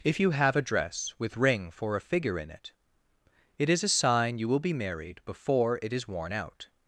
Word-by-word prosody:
If 155 +5 +1
you 195 -1 +4
have 140 -2 +3
a 145 - +3
dress - - -2
with 115 -1 -5
ring 120 -8 +3
for 105 +5 -4
a 100 - -2
figure 175 - -1
in 75 0 -10
it, 85 - -16 0.9
it 145 +2 +1
is 175 +2 +4
a - - 0
sign 120 - +4
you 110 - -2
will 135 +4 +3
be 175 +4 -2
married 90 - -6
before 120 -3 0
it 110 +3 -5
is 125 -1 -3
worn 90 -2 -7
out. 105 -6 -7
120 Hz, 220 wpm, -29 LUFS, 100-140 Hz, 0.9 s, you